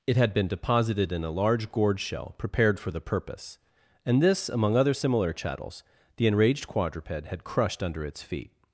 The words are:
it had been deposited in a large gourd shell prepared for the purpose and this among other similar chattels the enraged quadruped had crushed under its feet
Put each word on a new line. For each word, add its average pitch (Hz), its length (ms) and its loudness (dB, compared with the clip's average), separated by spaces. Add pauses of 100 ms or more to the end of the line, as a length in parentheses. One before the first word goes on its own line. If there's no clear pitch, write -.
it 120 100 2
had 117 160 4
been 98 140 2
deposited 101 640 0
in 85 120 -2
a 80 80 -4
large 107 400 0
gourd 104 280 2
shell - 400 -8
prepared 107 400 2
for - 100 -6
the 82 120 -6
purpose - 580 -6 (440)
and 123 160 2
this 185 300 2
among 110 260 2
other 135 200 4
similar 113 400 0
chattels - 500 -10 (320)
the 117 100 2
enraged 110 420 4
quadruped 80 580 -4
had 85 180 -10
crushed - 400 -2
under 78 220 -4
its - 160 -10
feet - 320 -10 (200)